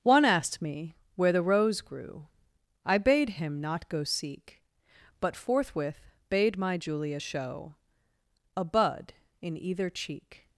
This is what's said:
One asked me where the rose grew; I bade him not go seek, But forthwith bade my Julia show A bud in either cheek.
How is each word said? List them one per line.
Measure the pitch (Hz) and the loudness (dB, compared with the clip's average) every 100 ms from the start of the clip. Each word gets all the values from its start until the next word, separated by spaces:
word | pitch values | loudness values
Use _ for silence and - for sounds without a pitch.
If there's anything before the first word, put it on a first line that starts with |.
One | 240 277 | 8 8
asked | 285 175 - - | 8 4 0 -6
me | 156 147 160 - _ | -8 -8 -12 -16 _
where | - 180 | 2 4
the | 180 | 4
rose | 175 202 220 208 | 2 4 2 0
grew; | - 135 - - 151 _ _ _ _ _ | -8 -14 -14 -16 -20 _ _ _ _ _
I | - 196 | 0 2
bade | 226 294 269 | 4 4 2
him | 185 160 147 | -4 -6 -4
not | 151 170 - | -6 -6 -6
go | 156 | -6
seek, | 147 - 147 139 - _ _ _ _ _ - _ | -4 -6 -6 -14 -20 _ _ _ _ _ -20 _
But | 175 | -4
forthwith | - - 262 262 - 147 - - _ _ | -4 -2 0 0 -4 -6 -8 -20 _ _
bade | 196 214 190 | 2 2 0
my | 190 180 | -2 -2
Julia | 165 151 151 143 | -4 -4 -4 -6
show | - 151 131 139 156 147 _ _ _ _ _ _ _ - | -6 -8 -6 -10 -14 -20 _ _ _ _ _ _ _ -6
A | |
bud | 170 220 185 - - _ _ _ | 0 2 2 0 -14 _ _ _
in | 175 156 | -8 -6
either | 185 185 185 | -4 -4 -4
cheek. | - - 143 _ - _ | -6 -10 -12 _ -20 _